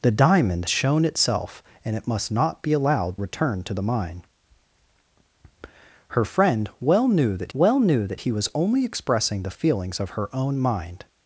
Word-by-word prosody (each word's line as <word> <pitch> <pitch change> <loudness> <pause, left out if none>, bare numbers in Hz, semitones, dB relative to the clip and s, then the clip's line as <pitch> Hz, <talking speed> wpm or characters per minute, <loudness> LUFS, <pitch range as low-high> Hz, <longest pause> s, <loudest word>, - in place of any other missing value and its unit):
The 125 - +4
diamond 110 - +4
shown 150 +4 +2
itself, 160 - 0 0.2
and 110 - -4
it 110 - -7
must 110 -2 -2
not 155 +9 0
be 155 - -2
allowed 140 - +1
return 100 - -3
to 100 - -6
the 95 - -4
mine." 90 -7 -4 1.9
Her 120 -2 +1
friend 115 - +1
well 185 - +4
knew 140 - +2
that 90 -1 -9
well 190 - +4
knew 150 - +3
that 95 - -9
he 125 - -3
was 105 -2 -1
only 220 - +1
expressing 110 - -1
the 95 0 -8
feelings 95 - -1
of 100 -3 -5
her 105 +3 -6
own 135 +1 -2
mind. 95 -9 -3
120 Hz, 170 wpm, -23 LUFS, 100-155 Hz, 1.9 s, The